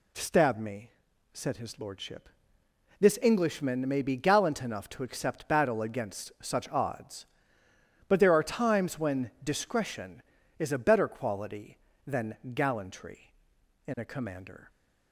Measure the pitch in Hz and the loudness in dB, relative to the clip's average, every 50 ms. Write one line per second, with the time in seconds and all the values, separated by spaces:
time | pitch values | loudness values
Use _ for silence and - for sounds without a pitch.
0 | _ _ _ - - - - 180 156 135 117 107 110 107 101 101 117 - _ _ | _ _ _ -10 -10 2 6 6 6 6 4 0 -6 -8 -8 -10 -14 -20 _ _
1 | _ _ _ _ _ _ _ - - 147 123 - 120 110 - - 110 101 98 - | _ _ _ _ _ _ _ -8 -6 -6 -6 -6 -10 -14 -12 -10 -10 -12 -10 -12
2 | - - - - _ - _ _ _ _ _ _ _ _ _ _ _ _ _ _ | -12 -14 -14 -16 _ -20 _ _ _ _ _ _ _ _ _ _ _ _ _ _
3 | 185 208 208 - - 233 226 190 175 151 - - 147 131 127 127 131 135 139 139 | 6 6 6 6 4 4 6 6 4 0 -2 -2 -4 -2 -2 -2 -2 0 -2 0
4 | 127 131 131 123 - 185 196 214 196 165 139 - 131 120 110 101 - - - - | 0 -2 -2 0 4 6 6 6 4 2 -2 -2 -6 -6 -6 -8 -8 -12 -8 -8
5 | 135 120 - - - 135 - - - _ 160 151 147 123 113 110 110 113 110 123 | -8 -8 -6 -4 -4 -4 -4 -4 -4 _ 2 2 2 2 0 -4 -4 -4 -4 -6
6 | 113 98 - - - - - _ - - - 127 - - 151 139 110 85 - - | -6 -6 -8 -12 -14 -14 -16 _ -10 -4 -4 -4 -4 -2 -2 0 0 0 -4 -10
7 | - - - - - _ _ _ _ _ _ _ _ _ _ _ _ _ _ _ | -16 -18 -18 -18 -18 _ _ _ _ _ _ _ _ _ _ _ _ _ _ _
8 | _ _ 196 180 196 185 165 156 151 - - - 240 226 214 196 185 170 - - | _ _ 4 6 8 8 8 6 4 0 -4 -2 0 2 2 2 0 -2 -4 -2
9 | 156 147 139 131 127 107 _ _ 135 151 143 - - _ - 233 202 - - - | -2 -2 0 -2 -4 -4 _ _ -6 -4 -4 -4 -6 _ -2 -4 -2 -4 -8 -10
10 | 92 92 87 - _ _ _ _ _ _ _ _ 165 123 143 127 117 208 220 208 | -12 -12 -14 -20 _ _ _ _ _ _ _ _ -4 -4 -4 0 6 6 6 6
11 | 165 - - - - 113 101 98 107 101 107 104 104 - - _ _ _ _ _ | 6 0 -2 -4 -2 -2 -2 -2 -6 -8 -10 -12 -12 -16 -20 _ _ _ _ _
12 | _ 147 135 127 113 110 107 _ - 131 120 135 143 139 123 107 95 92 - - | _ -4 -4 -2 -2 -4 -8 _ -14 -8 -2 0 0 0 0 -2 -6 -10 -14 -14
13 | - 85 101 - - _ _ _ _ _ _ _ _ _ _ _ _ - 131 - | -16 -16 -16 -18 -20 _ _ _ _ _ _ _ _ _ _ _ _ -10 -8 -8
14 | 110 - - 143 120 101 90 90 95 92 90 - - - _ _ _ _ _ _ | -8 -8 -8 -8 -8 -8 -8 -12 -14 -16 -18 -20 -20 -20 _ _ _ _ _ _
15 | _ _ | _ _